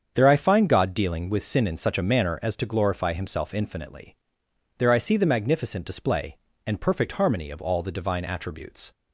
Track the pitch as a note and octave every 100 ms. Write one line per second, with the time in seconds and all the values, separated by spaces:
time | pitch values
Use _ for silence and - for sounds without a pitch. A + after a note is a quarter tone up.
0 | _ - C3+ C#3+ - G#3 F#3+ A2+ F#2+ F#2
1 | F#2 E2 F2 G#2 - C#3 G#2+ E2 A2 G2
2 | F2+ B2+ F2+ E2 A2+ - G#2+ A2 G#2 F#2
3 | E2+ E2+ F#2+ - D2+ G2+ G#2 F2 C#2 C#2
4 | - _ _ _ _ _ _ _ A#2+ A#2+
5 | - G#3+ F3+ A#2+ G#2+ D#3+ A2 G2+ D#2+ -
6 | - F2 D2 - _ _ - G#2 - F#3
7 | A#2 - G3 G2 D2+ D2+ F2+ F2+ F2+ F2
8 | F2+ F2+ F2 F2+ - D#2+ - - - _
9 | _